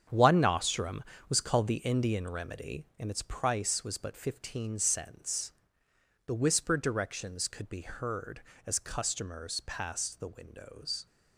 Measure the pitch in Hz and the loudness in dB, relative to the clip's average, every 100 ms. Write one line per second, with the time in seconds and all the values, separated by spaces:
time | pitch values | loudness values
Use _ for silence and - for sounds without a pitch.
0 | _ 110 123 175 120 85 - - 90 101 | _ 8 10 10 6 4 0 -2 -4 -6
1 | - - - 131 - 120 110 113 - 127 | -10 -18 0 0 4 4 4 0 2 2
2 | 120 104 90 87 87 - - 143 - - | 2 0 -2 -6 -6 -8 -8 -8 -10 -8
3 | 110 101 - - 127 113 101 - 113 - | -6 -6 -6 0 0 2 0 -2 -4 -6
4 | 101 - 135 - - 127 110 107 - - | -8 -4 -6 -6 -10 -6 -4 0 0 0
5 | - - - - - _ _ _ _ _ | -4 -12 -6 -6 -6 _ _ _ _ _
6 | _ _ - 113 143 - - 160 139 107 | _ _ -6 2 4 4 2 2 2 0
7 | 98 - 98 90 - - 104 90 - - | -2 -4 -8 -4 -6 -4 -8 -8 -10 -6
8 | 120 107 - - - - - - - - | -4 -4 -8 -14 -16 -16 -4 -4 -2 -4
9 | - - 95 82 82 - - - 90 85 | -2 -4 -6 -8 -6 -8 -6 -6 -6 -4
10 | - - 92 95 - - - - - - | -6 -6 -12 -12 -16 -16 -16 -14 -8 -8
11 | - _ _ | -10 _ _